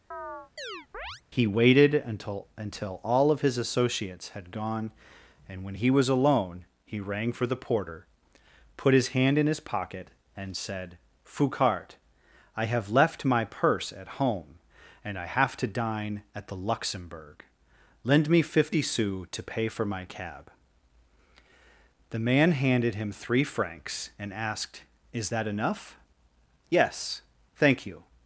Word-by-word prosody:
He 120 -3 +3
waited 130 +7 +7
until 105 -7 -4
until 100 -3 -8
all 130 +7 +4
of 150 -2 0
his 140 -4 +2
associates 115 -5 -1
had 90 -4 -13
gone 110 +1 -5 0.6
and 95 -1 -11
when 100 0 -9
he 110 +6 +1
was 135 0 +5
alone, 130 -9 +3 0.3
he 105 - -7
rang 105 +4 -3
for 125 0 -2
the 130 - -1
porter, 100 -10 -4 0.7
put 135 - +4
his 130 -1 +6
hand 135 +3 +5
in 150 - +4
his 155 0 0
pocket - - -7 0.3
and 95 -2 -9
said: 90 -2 -7 0.2
"Foucart, - - 0 0.6
I 110 - -1
have 115 -3 -2
left 150 +6 +4
my 120 -4 +3
purse - - 0
at 95 +6 -14
home 95 - -2 0.4
and 105 -2 -7
I 90 - -6
have 130 +8 +1
to 125 -5 -4
dine 105 -3 -3
at 105 - -11
the 100 - -8
Luxembourg. 90 -6 -6 0.6
Lend 150 +5 +4
me 170 -1 +7
fifty 155 0 +2
sous 105 - -1
to - - -6
pay 110 0 -3
for 110 -1 -4
my 95 -2 -6
cab." - - -12 1.6
The 115 - -4
man 130 +9 +5
handed 125 -6 +2
him 105 +1 -5
three 120 +6 +1
francs 90 - -5
and 100 -1 -8
asked: 110 0 -5 0.3
"Is 115 -5 -4
that 110 -2 -2
enough?" 105 0 -4 0.7
"Yes, - - +2 0.3
thank - - +4
you." - - -13
110 Hz, 140 wpm, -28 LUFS, 100-130 Hz, 1.6 s, waited